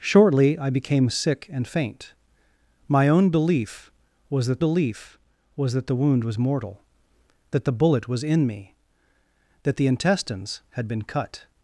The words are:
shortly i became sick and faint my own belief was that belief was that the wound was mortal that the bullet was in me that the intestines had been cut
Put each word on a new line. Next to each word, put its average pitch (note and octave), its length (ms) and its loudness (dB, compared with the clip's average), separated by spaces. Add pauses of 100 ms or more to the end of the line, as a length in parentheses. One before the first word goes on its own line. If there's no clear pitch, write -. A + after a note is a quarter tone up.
shortly D#3 540 4
i C#3 140 -4
became C3 400 0
sick - 420 -4
and B2+ 140 -6
faint - 480 -6 (760)
my C#3 220 4
own F#3 200 6
belief D#3+ 640 -2 (380)
was C3 180 -2
that B2+ 140 -2
belief D#3+ 600 -2 (380)
was C3+ 180 -2
that C3 140 -4
the C3 80 0
wound C3 280 2
was A2+ 140 -4
mortal A#2+ 460 -4 (680)
that - 160 -2
the C#3 80 0
bullet C3+ 340 2
was A#2+ 160 -4
in D3+ 220 2
me G#2 300 -8 (880)
that C#3 140 -2
the C#3 100 0
intestines B2+ 760 -2 (120)
had A#2 140 -6
been A2 140 -6
cut - 460 -8 (160)